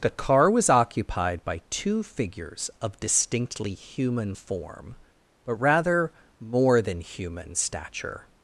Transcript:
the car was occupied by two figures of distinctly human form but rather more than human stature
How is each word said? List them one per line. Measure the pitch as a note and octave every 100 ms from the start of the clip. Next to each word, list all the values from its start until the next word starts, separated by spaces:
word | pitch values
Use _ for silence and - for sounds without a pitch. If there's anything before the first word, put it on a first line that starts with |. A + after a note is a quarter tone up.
the | A#2
car | - - C3+ E3+
was | A#3 G#3
occupied | B2 A#2 - G#2 - F2+ F2
by | - E2+ _
two | - G3+ A3
figures | G3+ - G2+ - D#2+ - - _
of | A2 -
distinctly | G#2+ - - A#2+ A#2+ - G#2
human | F#2 - - B2+ A#2+ G2+
form | G2 - F#2+ D#2 - - A#2+ - _ _ _ -
but | A2
rather | C3+ D#3 E3+ F3 D#3+ _ _ _
more | A2+ B2 C3 A#2+
than | G#2 F2
human | E2 - F2+ E2+ D#2+ -
stature | - D#2+ D#2+ - - - - _